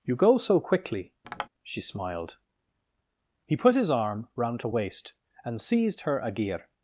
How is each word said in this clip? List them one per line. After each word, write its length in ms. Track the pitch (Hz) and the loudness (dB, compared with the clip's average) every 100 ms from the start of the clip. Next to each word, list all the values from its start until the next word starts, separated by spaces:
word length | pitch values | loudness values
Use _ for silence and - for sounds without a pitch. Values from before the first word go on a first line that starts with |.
"You 120 | - | -2
go 240 | 123 202 262 | 4 6 6
so 200 | - 180 | 4 2
quickly," 540 | - 185 - 104 90 _ - - - _ | 4 0 0 -8 -8 _ -16 -10 -10 _
she 180 | - - | -10 -6
smiled. 580 | - 104 92 87 82 - _ _ _ _ _ _ _ _ _ _ _ | -6 -6 -6 -6 -8 -14 _ _ _ _ _ _ _ _ _ _ _
He 100 | 151 | 2
put 200 | 247 254 | 4 4
his 140 | 190 | 0
arm 400 | 127 107 104 110 | 0 0 -4 -10
round 280 | - 117 120 | -4 -4 -4
her 100 | 117 | -4
waist 460 | 113 98 - - _ _ - | -2 -2 -6 -12 _ _ -14
and 160 | 123 113 | -8 -6
seized 420 | - 233 226 - | 0 0 0 -2
her 180 | - 139 | -4 -2
agir. 480 | 117 104 101 87 - _ | -2 -2 -2 -4 -8 _